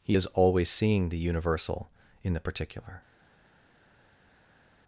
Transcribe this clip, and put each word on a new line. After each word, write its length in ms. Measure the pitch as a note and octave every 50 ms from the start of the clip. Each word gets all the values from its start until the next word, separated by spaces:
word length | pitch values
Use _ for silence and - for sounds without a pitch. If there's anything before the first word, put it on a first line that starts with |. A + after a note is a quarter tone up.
| _
He 140 | - G#2
is 120 | F#2+ F2+
always 420 | - - F#2+ F#2 F#2 F#2 F#2 F2 -
seeing 400 | - - A2 G#2+ G#2+ G2 F2+ E2+
the 80 | F2
universal 720 | E2+ E2 F2 E2+ E2 D#2+ E2+ D#2+ D#2 - - - - - _ _ _ _ _ _ _ -
in 100 | G2 F2
the 60 | D#2+
particular. 560 | - E2 - - - - - - - - F#2+ F2+ _ _ _ _ _ _ _ _ _ _ _ _ _ _ _ _ _ _ _ _ _ _ _ _ _ _ _ _ _ _ _ _ _ _ _ _ _